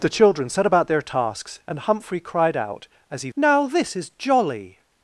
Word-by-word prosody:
The - - +1
children 195 - +4
set 195 +10 0
about 180 -5 +4
their 155 -2 0
tasks, 115 -6 -5
and 170 - -7
Humphrey 215 +2 -2
cried 165 -2 0
out, 100 -1 -7 0.2
as 140 - -8
he 135 - -8
"Now, 285 -1 +4
this 315 -2 -1
is 180 -4 -7
jolly!" 115 - -1
170 Hz, 190 wpm, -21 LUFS, 130-215 Hz, 0.2 s, children